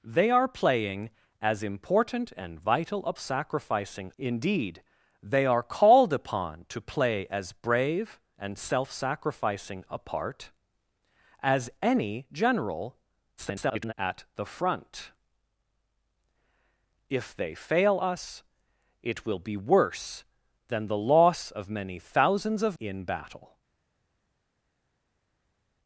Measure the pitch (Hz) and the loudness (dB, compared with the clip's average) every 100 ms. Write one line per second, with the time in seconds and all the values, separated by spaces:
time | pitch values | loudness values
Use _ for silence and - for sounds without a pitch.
0 | 113 127 214 247 262 - 170 123 104 98 | 0 2 4 4 2 2 2 4 0 -4
1 | 113 _ _ _ 107 107 104 98 - 196 | -8 _ _ _ 0 0 -4 -6 0 2
2 | 233 240 240 - 90 82 95 131 165 202 | 2 -4 -6 -8 -10 -4 0 0 0 -4
3 | 170 185 - 131 151 151 - 110 101 - | -6 -8 -4 -4 -2 -6 -2 -4 -2 -10
4 | 92 - 131 120 156 202 98 85 _ _ | -12 -6 -4 -2 0 0 -2 -8 _ _
5 | _ _ 101 135 135 120 - - 208 254 | _ _ -2 0 2 2 0 6 8 10
6 | 233 135 - 101 87 80 - - - - | 8 0 -2 -4 -4 -8 -12 -12 -8 0
7 | 127 104 95 101 95 - 117 120 135 170 | 0 0 -2 -6 -6 -8 0 2 2 -2
8 | 220 - _ _ 101 101 - 131 131 - | -6 -14 _ _ -10 -8 -2 -2 -2 -6
9 | 131 151 156 - 110 101 - 95 - - | -6 -4 -6 -2 -4 -4 -8 -12 -10 -12
10 | - 78 90 - - _ _ _ _ _ | -6 -6 -6 -8 -20 _ _ _ _ _
11 | _ _ _ _ 135 135 123 - 220 254 | _ _ _ _ 0 0 0 -2 0 2
12 | 107 110 - 143 233 240 107 80 110 _ | 0 -6 -10 0 0 2 -2 -4 -8 _
13 | _ _ _ - - 98 139 113 113 - | _ _ _ -12 -8 -2 -2 -2 -6 -4
14 | 95 92 - - 104 - 180 120 - - | -4 -4 -12 -10 -8 -2 -2 -2 -8 -18
15 | - _ _ _ _ _ _ _ _ _ | -18 _ _ _ _ _ _ _ _ _
16 | _ _ _ _ _ _ _ _ _ _ | _ _ _ _ _ _ _ _ _ _
17 | _ 131 - - 87 78 - 160 202 185 | _ -4 -4 -6 -6 -6 0 2 4 2
18 | 185 180 - - _ _ _ _ _ _ | -2 -4 -10 -16 _ _ _ _ _ _
19 | 117 107 113 95 104 104 104 185 101 - | -6 -4 -2 -4 -4 -6 4 4 4 -2
20 | - - _ _ _ _ _ 110 107 104 | -12 -14 _ _ _ _ _ -4 -2 -2
21 | 110 156 175 165 - - 95 107 95 90 | 4 8 6 4 -10 -10 -6 -6 -6 -10
22 | - 143 143 202 214 220 220 170 107 95 | -2 2 4 2 -2 -2 -2 -4 -8 -6
23 | 92 87 71 - - _ _ _ _ _ | -6 -6 -6 -16 -20 _ _ _ _ _
24 | _ _ _ _ _ _ _ _ _ _ | _ _ _ _ _ _ _ _ _ _
25 | _ _ _ _ _ _ _ _ | _ _ _ _ _ _ _ _